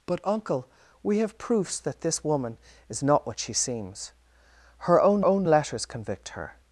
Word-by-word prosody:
"But, 175 -1 -2
Uncle, 195 -10 -2 0.4
we 205 +1 +1
have 220 -1 -2
proofs 220 -8 -1
that 150 - -7
this 165 -1 -1
woman 135 -7 -2 0.3
is 110 - -6
not 145 +1 +3
what - - -9
she - - -4
seems. 110 -7 -2 0.7
Her 175 -1 +5
own 200 +1 +5
own 190 +1 +4
letters 150 -8 +3
convict 115 -5 -10
her. - - -12
155 Hz, 170 wpm, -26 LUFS, 125-195 Hz, 0.7 s, Her